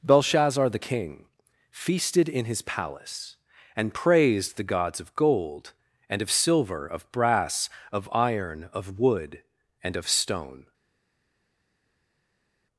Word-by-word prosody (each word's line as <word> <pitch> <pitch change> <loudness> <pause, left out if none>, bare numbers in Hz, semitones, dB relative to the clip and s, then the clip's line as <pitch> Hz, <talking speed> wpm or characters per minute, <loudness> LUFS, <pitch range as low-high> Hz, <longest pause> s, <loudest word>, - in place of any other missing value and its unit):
Belshazzar 140 -1 +5
the - - -4
king 110 - -6 0.5
"feasted 170 -1 +1
in 130 -6 -2
his 115 -3 -3
palace," - - -8 0.4
and 110 0 -2
"praised 135 - +4
the 105 - -4
gods 90 -3 -2
of - - -18
gold, 145 - 0 0.4
and 100 +2 -2
of 100 - -5
silver, 155 - +3
of - - -11
brass, 120 -1 +1 0.2
of 100 -1 -6
iron, 95 -9 -1
of 95 0 -9
wood, 115 - 0 0.4
and - - -6
of - - -6
stone." 65 0 0
115 Hz, 115 wpm, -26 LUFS, 95-140 Hz, 0.5 s, Belshazzar